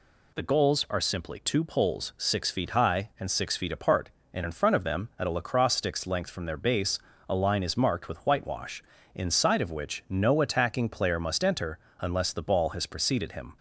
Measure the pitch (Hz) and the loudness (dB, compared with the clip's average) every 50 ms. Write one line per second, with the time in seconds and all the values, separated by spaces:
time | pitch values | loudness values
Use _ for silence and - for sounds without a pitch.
0 | _ _ _ _ _ _ _ - 85 - 135 151 147 139 147 139 - - - 95 | _ _ _ _ _ _ _ -8 -2 2 4 6 6 6 4 2 0 -2 -2 -2
1 | - - - 92 - - 65 - _ - - 147 165 - - 135 107 90 62 52 | 0 0 -2 -4 -4 -6 -12 -6 _ 0 0 0 0 0 2 2 2 2 2 -2
2 | - - - - - - - 98 - - - 98 87 78 - 123 120 101 87 95 | -8 -10 -10 -6 -4 -2 -2 -2 -2 -4 -4 -4 -6 0 2 4 4 4 2 0
3 | 101 - _ - 98 92 - - 98 - - - 92 82 78 - - - 147 90 | -2 -6 _ -8 -6 -4 -2 -2 -2 -2 -2 -4 -4 -4 -6 -2 2 2 2 2
4 | - - _ _ _ _ - - 85 87 - - - 214 214 120 90 82 78 82 | 0 -6 _ _ _ _ -8 -6 -6 -6 -2 2 2 2 2 2 0 0 -2 -2
5 | 107 - _ - 92 90 85 87 - - - 123 127 123 - - - 95 - - | -4 -6 _ -4 -2 -2 -2 -2 -4 0 2 2 4 4 2 0 -2 -4 -4 -4
6 | - 92 92 90 87 - - 95 87 82 78 69 - 117 127 104 95 - - - | -4 -2 -2 -2 -2 -6 -8 -8 -6 -4 -6 -2 0 0 0 0 0 -2 -4 -6
7 | - - - _ - - 95 95 95 98 104 101 92 87 - 117 131 113 87 85 | -8 -18 -20 _ -6 -2 0 2 2 2 2 2 0 -2 0 2 2 2 2 -2
8 | - - - - - 143 143 139 - 69 69 60 - - - - - _ - - | -4 -8 -10 -4 0 0 0 0 0 -6 -8 -8 -8 -12 -12 -14 -16 _ -20 -20
9 | - _ - - 95 87 - - - 165 220 208 120 85 80 76 73 - - - | -20 _ -8 -4 -2 0 0 2 4 4 2 2 0 -2 -4 -6 -6 -6 -8 -12
10 | _ _ 95 95 101 117 143 156 147 - - 127 123 117 - 127 120 110 - - | _ _ 0 2 4 4 4 4 2 2 2 2 2 2 0 -2 -2 -2 0 0
11 | 101 90 85 85 85 80 78 - 185 190 190 - 87 80 78 - _ - _ - | 2 2 2 2 0 -2 -2 0 0 0 0 0 -4 -6 -6 -10 _ -20 _ -6
12 | - 90 87 92 90 - - - 82 - 101 90 82 78 - 85 - - - 82 | -4 -2 0 0 0 -2 -4 -6 0 2 2 2 2 0 -2 -4 -8 -6 -6 -4
13 | - - 139 117 85 - - 76 64 64 - _ | -2 0 0 -2 -2 -4 -8 -12 -12 -12 -16 _